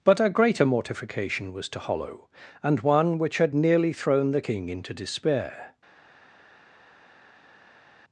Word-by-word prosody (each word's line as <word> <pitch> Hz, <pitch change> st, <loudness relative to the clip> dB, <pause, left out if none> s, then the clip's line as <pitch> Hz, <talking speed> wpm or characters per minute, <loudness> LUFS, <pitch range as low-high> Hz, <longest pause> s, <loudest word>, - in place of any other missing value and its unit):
But 195 Hz, +2 st, +6 dB
a 220 Hz, -2 st, +3 dB
greater 225 Hz, -8 st, +4 dB
mortification 115 Hz, -5 st, -3 dB
was 95 Hz, -, -8 dB
to -, -, -9 dB
hollow, -, -, -7 dB, 0.4 s
and 145 Hz, 0 st, +2 dB
one 155 Hz, +4 st, +3 dB
which 160 Hz, -2 st, -1 dB
had 165 Hz, -4 st, +2 dB
nearly 165 Hz, +2 st, +3 dB
thrown 140 Hz, -2 st, +1 dB
the 145 Hz, -1 st, 0 dB
king 100 Hz, -9 st, -5 dB
into 90 Hz, +1 st, -9 dB
despair. -, -, -4 dB
145 Hz, 125 wpm, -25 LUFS, 130-165 Hz, 0.4 s, But